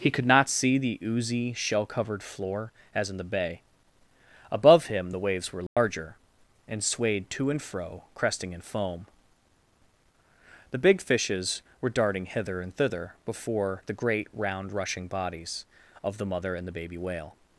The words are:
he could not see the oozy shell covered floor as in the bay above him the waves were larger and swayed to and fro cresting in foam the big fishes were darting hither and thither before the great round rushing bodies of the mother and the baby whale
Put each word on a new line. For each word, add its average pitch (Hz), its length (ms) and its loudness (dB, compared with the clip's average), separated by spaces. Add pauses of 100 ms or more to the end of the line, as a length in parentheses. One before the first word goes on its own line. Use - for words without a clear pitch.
he 147 80 4
could 135 160 0
not 131 240 8
see 131 300 2
the 123 260 -2
oozy 120 480 0
shell 104 320 0
covered 107 380 -4
floor 101 500 -6 (220)
as 104 160 0
in 95 60 -6
the 92 160 -6
bay 87 280 -2 (880)
above 151 360 8
him 92 260 -2
the 92 80 -4
waves 95 320 0
were 90 100 -6
larger 90 540 0 (540)
and 107 120 -6
swayed 107 500 0
to 135 180 -2
and 147 120 -2
fro 90 420 -10 (100)
cresting 98 400 -2
in 85 80 -12
foam 95 460 -4 (1600)
the 131 60 -4
big 180 240 6
fishes 98 580 0 (220)
were - 80 2
darting 101 340 2
hither 92 380 -4
and 92 120 -10
thither 95 380 -2 (140)
before 104 600 -2
the 107 60 -4
great 107 380 0
round 98 400 -4
rushing 92 340 -4
bodies 87 600 -6 (360)
of 101 140 -4
the 104 100 -4
mother 92 300 -2
and 90 100 -6
the 87 140 -8
baby 85 160 -8
whale 85 400 -6 (220)